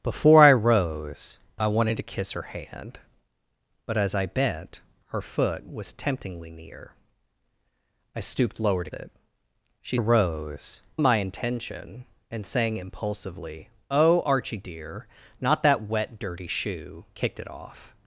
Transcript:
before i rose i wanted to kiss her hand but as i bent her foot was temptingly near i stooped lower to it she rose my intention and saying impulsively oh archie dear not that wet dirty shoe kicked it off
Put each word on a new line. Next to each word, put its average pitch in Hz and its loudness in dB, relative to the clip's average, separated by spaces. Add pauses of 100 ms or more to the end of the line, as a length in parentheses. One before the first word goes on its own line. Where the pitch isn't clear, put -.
before 156 8
i 147 12
rose 90 2 (220)
i 110 2
wanted 110 2
to 120 -6
kiss - -4
her 85 -4
hand - -12 (840)
but 110 -2
as 101 2
i 95 2
bent 92 -4 (280)
her 107 -4
foot 95 -2
was 127 -8
temptingly 90 -6
near 82 -16 (1200)
i 117 -4
stooped - 0
lower 98 2
to 85 -8
it - -12 (680)
she - -2
rose 87 0 (180)
my 131 4
intention 113 -6 (260)
and 107 -8
saying 113 2
impulsively 90 -6 (200)
oh 160 4
archie 135 0
dear 82 -10 (320)
not 135 2
that 143 4
wet 107 -2
dirty 87 -8
shoe 82 -6 (100)
kicked - -4
it - -10
off - -16 (120)